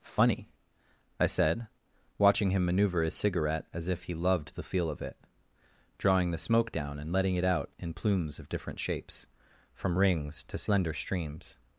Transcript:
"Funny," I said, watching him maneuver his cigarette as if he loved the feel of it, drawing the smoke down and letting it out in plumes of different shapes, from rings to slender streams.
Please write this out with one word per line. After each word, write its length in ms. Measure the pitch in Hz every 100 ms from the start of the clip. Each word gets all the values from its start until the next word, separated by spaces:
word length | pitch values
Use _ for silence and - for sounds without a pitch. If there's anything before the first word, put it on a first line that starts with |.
"Funny," 480 | - - 120 - - _ _ _ _ _ _ _
I 80 | 87
said, 400 | - 80 90 117 _ _ _ _ -
watching 320 | 101 98 98
him 160 | 95
maneuver 380 | 87 90 101 87
his 100 | 80
cigarette 540 | - 104 87 76 80 -
as 160 | 87 82
if 180 | 90
he 100 | -
loved 400 | 80 87 92 73
the 80 | -
feel 260 | - 92 82
of 120 | 73
it, 140 | 69 - _ _ _ _ _ _ _ _
drawing 320 | 98 92 87
the 80 | 82
smoke 320 | - 117 113
down 280 | 80 73 71
and 120 | 78
letting 240 | 92 95
it 100 | 90
out 240 | 92 85 - -
in 160 | 85
plumes 460 | - 107 98 78 71
of 100 | 76
different 300 | 82 - 71
shapes, 480 | - 78 - - - _ _ _ _
from 240 | - 95 87
rings 440 | 98 85 73 -
to 120 | - 101
slender 380 | - 101 82
streams. 640 | 76 - 92 78 76 - - _